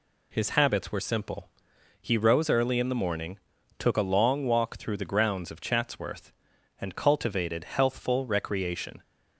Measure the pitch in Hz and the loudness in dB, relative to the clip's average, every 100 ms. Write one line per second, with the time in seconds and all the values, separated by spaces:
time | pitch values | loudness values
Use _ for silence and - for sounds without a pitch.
0 | _ _ _ - 107 - 143 104 - 101 | _ _ _ -4 0 2 2 2 -2 -6
1 | - 113 - 90 - _ _ _ _ _ | -2 -4 -4 -8 -10 _ _ _ _ _
2 | - 117 110 131 160 120 120 123 127 127 | -2 4 6 6 4 2 2 0 0 0
3 | 92 82 82 95 _ _ _ _ 123 110 | 0 -2 -4 -10 _ _ _ _ 0 0
4 | 98 95 117 143 131 117 113 - - 101 | 2 4 4 2 0 0 0 -6 -6 -4
5 | 95 98 110 95 85 82 - 117 120 - | -2 0 0 -2 -6 -10 -4 -2 -4 -8
6 | 80 - - _ _ _ _ _ 98 - | -8 -10 -16 _ _ _ _ _ -8 0
7 | 143 147 110 98 85 85 - - 135 - | 2 2 0 -2 -2 -4 -6 0 0 0
8 | - 127 131 104 - 98 90 87 - - | -2 -2 0 -2 -2 -4 -2 -4 -8 -14
9 | _ _ _ | _ _ _